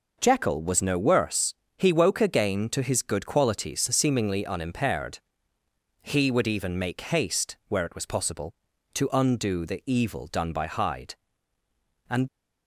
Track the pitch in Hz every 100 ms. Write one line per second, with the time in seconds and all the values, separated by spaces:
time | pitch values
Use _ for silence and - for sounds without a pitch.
0 | _ _ 240 262 - 76 82 90 95 90
1 | 113 180 80 - - - _ _ 190 160
2 | 170 - 208 127 104 98 110 - 127 123
3 | - 104 - 147 127 98 - 64 - 123
4 | 151 131 104 98 98 92 85 - 139 82
5 | 64 - _ _ _ _ _ _ _ _
6 | - 147 139 123 113 107 92 90 92 -
7 | - 165 98 - - - _ 98 85 95
8 | - 101 - 85 76 _ _ _ _ -
9 | 139 131 131 120 104 90 82 95 - 123
10 | 117 - 64 92 82 78 80 - 95 65
11 | 64 - _ _ _ _ _ _ _ _
12 | _ 123 131 _ _ _